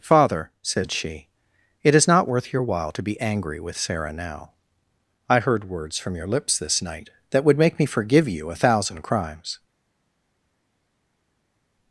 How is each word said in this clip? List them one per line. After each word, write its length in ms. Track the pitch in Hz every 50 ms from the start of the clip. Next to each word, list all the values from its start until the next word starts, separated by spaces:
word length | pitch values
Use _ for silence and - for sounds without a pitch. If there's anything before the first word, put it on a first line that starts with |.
"Father," 480 | - - 165 156 143 110 95 80 80 - _ _ _
said 280 | - - 104 92 -
she, 360 | - - - 80 80 76 _ _ _ _ _ _ _ _ _ _ _ _ _
"it 100 | 151 143
is 140 | 156 -
not 200 | - 170 185 -
worth 240 | - 123 123 - -
your 120 | - 131 127
while 280 | 120 95 87 80 76
to 120 | - - 95
be 180 | 101 104 -
angry 380 | 123 110 104 104 90 78 76 82
with 180 | 85 85 82
Sarah 340 | - - - 92 82 78 76
now. 420 | 76 80 87 85 76 73 71 _ _ _ _ _ _ _ _ _ _ _ _ _ _ _ _ -
I 100 | 123 127
heard 300 | - 139 120 104 104 92
words 300 | 92 82 78 78 - -
from 160 | - 101 90
your 120 | 85 80
lips 300 | 95 110 147 - - -
this 240 | - 78 78 - -
night 300 | 95 87 80 80 - - _ _ _ _
that 140 | - 135 147
would 160 | 151 139 143
make 180 | 160 165 -
me 80 | - 151
forgive 420 | 135 - 127 104 107 131 160 160
you 220 | 120 87 76 76 82
a 60 | 85
thousand 480 | - - 127 113 107 98 - 98 80 -
crimes. 560 | - 123 107 87 78 76 80 _ - - - _ _ _ _ _ _ _ _ _ _ _ _ _ _ _ _ _ _ _ _ _ _ _ _ _ _ _ _ _ _ _ _ _ _ _ _ _ _ _ _ _ _ _ _ _ _